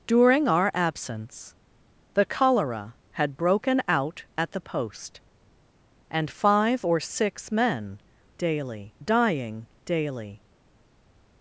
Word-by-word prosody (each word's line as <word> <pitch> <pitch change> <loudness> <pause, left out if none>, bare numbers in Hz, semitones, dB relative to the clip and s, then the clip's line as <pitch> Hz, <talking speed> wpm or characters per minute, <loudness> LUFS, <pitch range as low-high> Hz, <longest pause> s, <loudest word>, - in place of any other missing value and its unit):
During 250 +5 +6
our 190 0 +4
absence 130 -10 -4 0.6
the 205 0 +5
cholera 120 - +1 0.2
had 145 -3 -2
broken 205 - +2
out 140 +5 0
at 165 +1 -1
the 195 - -6
post, 110 -10 -7 0.9
and 160 -1 -2
five 210 - +3
or 170 -2 +2
six 205 +7 -3
men 120 - -1 0.4
daily 130 - -4
dying 145 - 0 0.2
daily. 130 - -4
165 Hz, 100 wpm, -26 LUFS, -, 0.9 s, During